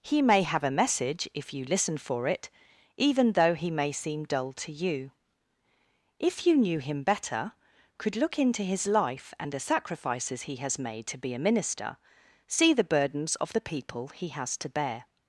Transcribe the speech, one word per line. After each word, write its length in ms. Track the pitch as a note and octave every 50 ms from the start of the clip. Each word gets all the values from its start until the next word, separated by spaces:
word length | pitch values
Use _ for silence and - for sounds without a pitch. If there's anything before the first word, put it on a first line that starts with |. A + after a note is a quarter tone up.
He 200 | _ - D4 D4+
may 200 | C#4 B3 G#3 G3
have 220 | F3+ D3+ - D3+ C#3+
a 80 | C3+
message 580 | C3+ D#3+ A#3 C4 - - B2+ B2+ D#3 F3 - - -
if 200 | D3 - - -
you 100 | C3+ C3
listen 320 | C3 F3 G3 - - D#3
for 300 | D3 - - C3 A#2+ A#2+
it, 220 | C#3+ - - - - _ _ _ _ _ _ _ _ _
even 360 | - B3+ D4 C4+ C4 B3 A#3 G3+
though 200 | F#3+ E3 E3+ E3+
he 180 | D3 E3+ F3
may 200 | E3 D3+ C#3+ D3
seem 340 | C#3 - - D#3+ D3+ D3+ D3+
dull 260 | - C#3+ C3+ B2+ C3+ C3
to 180 | - - -
you. 400 | D3+ D3 F3 F#3 D#3 C3+ C3 C3+ _ _ _ _ _ _ _ _ _ _ _ _ _ _ _ _ _ _ _ _ _ _
If 260 | - F4+ - - -
you 100 | F4 E4
knew 240 | C#4+ A3+ F3+ E3 D#3
him 240 | B2 C#3 D3+ C#3+ C3+
better, 500 | - G#3 - - - B2+ A2 C#3+ A3 _ _ _ _ _ _ _ _ _
could 180 | - - G#3+ F#3+
look 240 | A3 D4 E4+ - -
into 240 | C#4 B3 A3+ - G3+
his 240 | F#3 G3 F#3 -
life 460 | G3+ G#3 A3 F3+ B2 B2+ - - - - -
and 140 | D#3 D3
the 120 | C#3 C3+
sacrifices 840 | - - D#4 D#4 - - E3+ - - C#3 A#2+ B2 - - C3 A#2+
he 140 | - - C#3
has 220 | A#2+ C#3 C#3 - -
made 280 | C3 A#2 A2 A2+ A2+
to 100 | - -
be 180 | B2+ - C3 B2
a 40 | B2
minister, 580 | D3+ G3+ A#3 G#3+ - - - - G#2 - - _ _ _ _ _ _ _ _ _ _
see 260 | _ - - E4 E4
the 120 | D#4+ B3 G3
burdens 500 | - E3 D3 C#3 C#3+ C#3+ D3 D#3 D#3+ -
of 160 | - D#3 -
the 80 | - A3+
people 480 | _ - E3 C#3 - - - A#2+ B2 C3+
he 200 | - - F3+ E3
has 280 | C3+ D3+ B2+ B2 - -
to 100 | - D3
bear!" 360 | _ D3+ D3 C3 A2+ A#2 - _ _ _ _